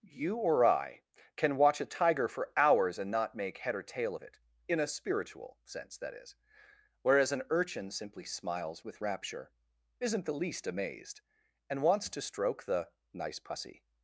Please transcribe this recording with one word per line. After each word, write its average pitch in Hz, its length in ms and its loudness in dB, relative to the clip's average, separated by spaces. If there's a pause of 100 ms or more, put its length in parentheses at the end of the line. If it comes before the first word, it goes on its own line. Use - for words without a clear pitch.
You 160 340 -4
or 160 280 6
I 69 360 4 (340)
can 143 220 2
watch 147 220 6
a 143 60 -2
tiger 151 420 2
for - 300 -6
hours 110 400 6
and 98 140 -4
not 113 240 -2
make 98 240 -6
head 120 160 -2
or 98 80 -6
tail 110 320 -4
of 82 100 -8
it - 160 -20 (300)
in 170 100 2
a 151 80 0
spiritual - 760 -6
sense, - 340 -12
that - 160 -8
is - 220 -18 (640)
whereas 135 320 4
an 131 160 -4
urchin 156 420 -2
simply 98 340 -10
smiles 85 600 -6
with 107 160 -12
rapture, 95 520 -6 (500)
isn't 220 240 -2
the 151 80 -2
least 151 340 -4
amazed, 85 540 -6 (480)
and 139 140 -2
wants 202 260 2
to 143 120 -8
stroke - 440 -2
the 90 260 -2 (220)
"nice 80 260 -8
pussy." - 460 -12 (180)